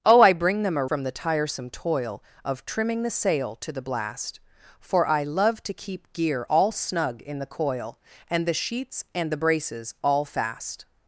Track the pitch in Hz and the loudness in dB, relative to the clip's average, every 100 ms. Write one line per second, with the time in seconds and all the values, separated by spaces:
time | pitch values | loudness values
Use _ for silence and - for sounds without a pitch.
0 | - 240 208 170 175 208 208 156 131 147 | 8 10 10 8 2 2 0 0 0 -2
1 | 135 - 165 156 151 - 123 - 170 151 | -2 -4 -2 0 0 -4 -10 -8 -2 -2
2 | 120 101 _ - - 131 - - 220 226 | -2 -8 _ -10 -6 -6 -6 -4 -2 -2
3 | 233 - 196 151 120 113 - 135 131 120 | -4 -2 0 0 -2 -6 -8 -8 -4 -4
4 | 107 120 - - _ _ - _ - 185 | -4 -8 -12 -12 _ _ -20 _ 0 2
5 | 156 151 147 160 214 220 - 190 - 185 | 4 2 0 2 0 0 -10 -10 -8 -10
6 | _ - 165 131 - 151 202 - - 175 | _ -2 -2 -2 0 2 2 -2 -4 -2
7 | 147 120 - 143 139 - 147 127 113 - | -2 -4 -10 -8 -8 -4 -2 -2 -8 -14
8 | _ - _ 170 170 160 - 233 262 - | _ -20 _ -2 0 -2 -4 -6 -6 -12
9 | - 180 160 151 160 160 - 117 113 - | -8 -6 -4 0 0 0 -2 -10 -12 -4
10 | 143 143 147 139 113 117 - - - _ | 0 0 -2 -4 -6 -6 -12 -14 -20 _